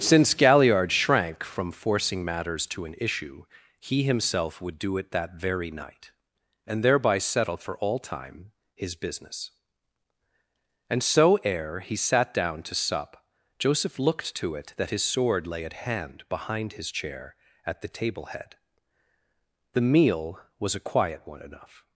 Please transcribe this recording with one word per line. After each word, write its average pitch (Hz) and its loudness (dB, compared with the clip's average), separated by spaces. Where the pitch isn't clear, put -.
Since 156 6
Galliard 127 6
shrank 90 2
from 90 -6
forcing 101 -2
matters 85 -4
to - -8
an 80 -12
issue, 73 -6
he 135 0
himself 101 0
would 87 -8
do 95 -2
it 95 -6
that 87 -4
very 90 -2
night, - -14
and 107 -4
thereby 123 6
settle 95 -2
for - -10
all 107 0
time 73 -12
his 87 -8
business. - -10
And 123 -2
so 170 6
ere 85 -2
he 104 -6
sat - 2
down 82 -2
to - -12
sup - -4
Joseph 147 0
looked 156 -2
to 87 -4
it 73 -12
that 92 -4
his 104 -2
sword 104 0
lay 82 -6
at - -10
hand 85 -6
behind 110 -6
his - -10
chair 67 -10
at 82 -6
the - -10
table 98 -6
head. - -14
The 123 2
meal 113 4
was 101 -2
a 98 -10
quiet 87 0
one 73 -14
enough. - -20